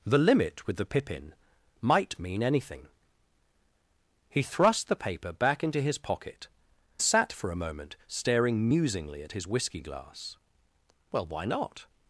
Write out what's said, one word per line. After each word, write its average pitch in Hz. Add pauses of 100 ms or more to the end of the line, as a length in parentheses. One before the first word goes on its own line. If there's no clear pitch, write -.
The 110
"limit" 156
with 85
the 101
Pippin 78 (440)
might 156
mean 92
anything. 117 (1400)
He 143
thrust -
the -
paper 87
back 135
into 151
his 143
pocket, - (540)
sat -
for -
a 85
moment 78 (100)
staring 120
musingly 95
at 76
his 90
whisky 104
glass. 69 (720)
Well, 101
why 78
not? - (220)